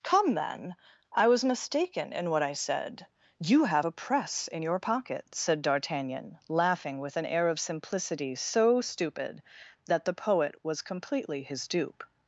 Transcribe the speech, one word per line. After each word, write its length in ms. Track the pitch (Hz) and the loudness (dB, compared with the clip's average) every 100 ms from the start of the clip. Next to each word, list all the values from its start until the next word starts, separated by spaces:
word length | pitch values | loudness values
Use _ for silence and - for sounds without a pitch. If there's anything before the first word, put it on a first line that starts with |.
"Come, 300 | - 381 392 | 4 4 4
then, 420 | 165 - - 185 180 _ _ _ | 2 -2 -6 -10 -14 _ _ _
I 140 | - 226 | 4 6
was 160 | 240 | 6
mistaken 680 | 254 247 - 285 359 - 147 | 4 -2 -2 -2 0 -2 -6
in 200 | - 175 | -4 0
what 100 | 156 | 0
I 120 | 143 | 0
said; 520 | 147 - 139 - - - _ _ _ | -4 -4 -4 -4 -10 -20 _ _ _
you 260 | 160 285 | 4 4
have 200 | 254 151 | 6 2
a 80 | 160 | 2
press 560 | - - 269 196 - - | -4 0 0 0 -8 -8
in 160 | 160 | -6
your 160 | 160 185 | -2 -2
pocket," 560 | 220 240 - 135 - | 0 -2 -2 -8 -8
said 260 | - - 156 | -4 0 2
D'Artagnan, 760 | 147 143 - 147 135 127 - 160 - | 2 0 0 -4 -4 -6 -10 -18 -2
laughing 540 | 160 175 180 147 135 | 2 2 2 -4 -6
with 160 | 143 165 | -4 -4
an 80 | |
air 240 | 160 165 170 | 0 2 2
of 100 | 160 | 0
simplicity 800 | - 160 - 190 - 151 135 131 | -4 -6 -4 -4 -4 -4 -4 -4
so 420 | - 233 226 247 | -2 4 6 4
stupid, 640 | 240 - 160 - 135 - _ - - _ - | 0 -4 -4 -4 -8 -10 _ -20 -20 _ -2
that 180 | 170 | 0
the 80 | - | 0
poet 420 | 175 - 185 147 - | -4 2 2 2 -2
was 180 | 160 156 | -6 -6
completely 600 | - 180 - 277 - 143 | -6 -10 -4 -4 -4 -8
his 240 | 139 135 - | -6 -8 -2
dupe. 380 | 175 135 - - _ | -2 -2 -6 -18 _